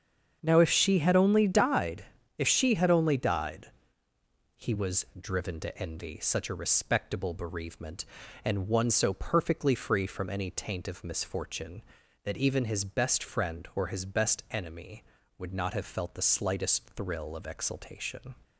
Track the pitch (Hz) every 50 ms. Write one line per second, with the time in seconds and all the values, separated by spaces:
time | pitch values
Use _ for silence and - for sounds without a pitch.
0 | _ _ _ _ _ _ _ _ - 156 165 165 175 - - - - - 196 175
1 | 143 180 180 185 190 196 208 214 214 196 185 214 240 285 285 165 90 85 85 101
2 | - - - _ _ _ _ - 139 - - - - 262 226 160 180 175 175 170
3 | 160 160 147 131 - 113 87 78 78 76 78 - - - _ _ _ _ _ _
4 | _ _ _ _ _ _ _ _ _ _ _ _ - - 110 98 101 92 92 -
5 | - - - 92 - - 92 90 87 92 85 80 85 85 - - - 80 80 80
6 | 85 80 78 - - - - 107 - - 101 85 80 - - - - - 120 110
7 | - - - 98 92 90 82 - 85 82 87 85 82 82 - _ 82 80 82 -
8 | - - - - - - - - - 113 104 101 92 101 113 113 117 120 113 -
9 | - 104 - - - - - 170 - - 165 - - 143 131 - - - 113 98
10 | 95 90 - - 95 92 98 98 98 90 - - - - 101 90 - - 87 -
11 | - 90 123 - - - - 90 78 - - - - 82 87 110 - - - _
12 | _ _ _ _ _ 104 98 - 135 135 131 139 123 107 113 101 98 98 _ 123
13 | 123 120 - - - - - 117 95 85 82 82 80 - - 98 92 - 98 95
14 | 92 95 - 110 110 - - - - _ - 107 92 85 82 87 - - 101 113
15 | _ _ _ _ _ _ _ _ 92 90 92 92 90 92 - 104 92 - - -
16 | 90 - _ - - - - - 104 95 98 92 92 - - - - - - -
17 | 101 92 85 80 76 78 80 80 - 80 78 - - - - - - - - -
18 | - - - - - 131 127 - - _ _